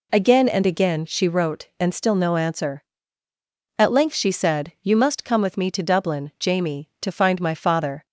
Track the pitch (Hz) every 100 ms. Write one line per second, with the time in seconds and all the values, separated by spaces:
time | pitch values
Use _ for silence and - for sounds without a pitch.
0 | _ 214 196 254 254 196 190 170 185 156
1 | 160 - 175 175 165 156 - _ 180 -
2 | 226 196 175 170 160 - 151 139 _ _
3 | _ _ _ _ _ _ _ - 214 247
4 | 311 - 196 180 175 151 160 _ 190 220
5 | 277 - - 226 190 - 185 - 175 185
6 | 175 147 147 _ - 185 170 143 147 _
7 | 202 - 190 180 175 160 175 165 147 139
8 | _